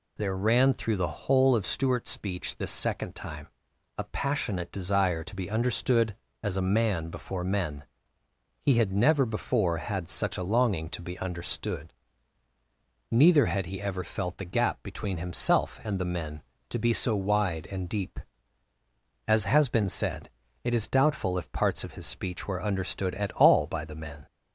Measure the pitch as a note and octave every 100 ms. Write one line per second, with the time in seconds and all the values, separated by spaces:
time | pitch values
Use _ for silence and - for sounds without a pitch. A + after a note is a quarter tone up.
0 | _ - G2+ F#2+ G#2 A#2+ C3+ C3 - G2+
1 | F2 - - C3 C3 A#2+ G2 - C3 B2
2 | - - G2+ F2+ - - F#2+ - A#2+ G#2
3 | F#2 - F#2 D2+ D2+ _ _ _ _ -
4 | - - C#3 C#3+ - F#2 F2 G2 F2+ G2
5 | F#2+ E2 E2 F2+ F2+ A2+ A#2+ - - A#2
6 | A2+ - _ _ G#2 F#2+ F#2 G#2+ A2+ F2
7 | E2 E2 - F#2 F#2 G2 E2 D2 - _
8 | _ _ _ _ _ _ - A#2 G#2 G2
9 | B2 D3+ A#2+ G#2+ - B2+ F2+ E2 - G2+
10 | E2 - G#2 - F2+ A2+ B2 E2 D#2+ -
11 | F2 F2+ F#2 F2 - - G#2+ E2+ D2+ _
12 | _ _ _ _ _ _ _ _ _ _
13 | _ A#2 D#3+ D#3 F#2 F#2+ E2 F#2 G2 F#2
14 | F2+ - F2+ - F2+ A#2 A#2+ - - -
15 | G2+ F2 F2+ - - - C#2+ - A2 F#2+
16 | F2+ F2 D#2 D2+ _ _ _ A#2 A#2 A2+
17 | - G#2 F#2+ G#2 G2 D#2+ - F#2+ F2+ G#2
18 | F#2+ - - _ _ _ _ _ _ _
19 | _ _ - A2 G2+ C#3 C#3 A#2 G2+ -
20 | G2 D2 - _ _ _ B2 A#2 - C3
21 | D3 - G2 F2+ - - G2+ - F2+ -
22 | - - F#2 F2+ - F2+ G#2+ F#2+ F2+ -
23 | F#2+ F2 G2+ - D3+ G2+ D2+ D#2 D#2 D#2
24 | D#2 D2 C2+ _ _